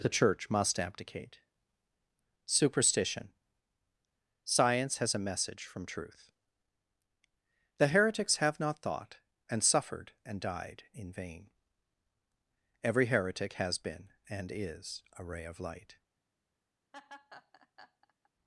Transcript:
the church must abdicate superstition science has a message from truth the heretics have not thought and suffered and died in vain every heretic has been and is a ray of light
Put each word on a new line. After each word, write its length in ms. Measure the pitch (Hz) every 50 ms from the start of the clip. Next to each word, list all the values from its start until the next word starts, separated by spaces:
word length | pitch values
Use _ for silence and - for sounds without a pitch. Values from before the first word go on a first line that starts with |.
the 160 | - 123 -
church 320 | - 131 107 87 - - -
must 300 | 107 104 98 - - -
abdicate 600 | 90 90 - - 92 - - 92 104 123 - - _ _ _ _ _ _ _ _ _ _ _ _ _ _ _ _ _ _ _ _ _
superstition 840 | - - - 156 135 - - - - - 113 92 - - - - - _ _ _ _ _ _ _ _ _ _ _ _ _ _ _ _ _ _ _ _ _ _ _
science 540 | - - - 131 120 123 123 131 139 -
has 160 | - 123 113 -
a 120 | 110 98
message 400 | 101 92 - - - - - -
from 200 | - - 95 90
truth 460 | - - - 80 - - - - _ _ _ _ _ _ _ _ _ _ _ _ _ _ _ _ _ _ _ _ _ _ _ _ _ _ _ _ _ _
the 120 | _ 147 143
heretics 480 | 151 196 208 220 214 - 175 - -
have 220 | - 156 151 151 -
not 200 | 156 151 151 _
thought 400 | - 101 80 - - _ - - _ _ _ _ _
and 160 | - 120 110 -
suffered 500 | - - 151 - - 90 85 87 - _ _ _
and 160 | - 98 95
died 440 | - 101 90 85 85 90 - - - _
in 220 | _ - 98 90 90
vain 380 | - 92 87 82 87 98 - _ _ _ _ _ _ _ _ _ _ _ _ _ _ _ _ _ _ _ _ _ _ _ _ _ _
every 240 | - 120 107 127 127
heretic 480 | 113 131 107 92 92 - - 98 101 -
has 240 | - 98 90 90
been 320 | - - 92 80 85 95 - _ _ _
and 240 | - 104 98 92 90
is 520 | - 104 101 87 78 85 - - - - _ _ _ -
a 40 | 92
ray 220 | 85 85 82 82
of 140 | 82 85 -
light 380 | 90 82 82 87 - - - _ _ _ _ _ _ _ _ _ _ _ _ _ _ _ _ _ _ _ - 285 285 _ 277 277 277 _ - - _ _ - - - _ _ - - _ _ _ _ _ _ _ _ _ _ _ _